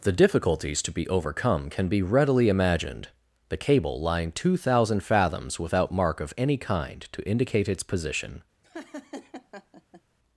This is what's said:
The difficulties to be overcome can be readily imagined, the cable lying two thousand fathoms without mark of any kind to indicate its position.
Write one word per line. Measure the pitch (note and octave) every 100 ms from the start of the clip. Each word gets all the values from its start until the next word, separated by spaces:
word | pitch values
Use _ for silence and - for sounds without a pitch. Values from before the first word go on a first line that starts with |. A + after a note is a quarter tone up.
The | G#2
difficulties | F2+ - C3 F2+ D#2 D2+ D2
to | -
be | E2+ E2
overcome | F#2 D2 D2+ B2 E2+ C#2
can | - F#2
be | G2+
readily | F2+ B2+ C#3+ B2+ A#2
imagined, | F#2+ F#2 E2 D2 A1+ - _ _ _ _
the | -
cable | - C#3 C#2+ B1+
lying | E2 E2+ E2
two | - F3+ F#3
thousand | - B2 A2 G#2
fathoms | - G#2+ F2 D#2 - -
without | E2 F#2 F2
mark | F2+ F2 -
of | D2 -
any | C3+ C#3
kind | - F2+ C2+ - -
to | - -
indicate | A2+ B2+ G#2+ G2+
its | F#2+
position. | - F#2 D2+ - G#1 C2 _ _ _ E4 - D4 - C#4 - C4+ _ G3+ _ - _ F3 _ _ _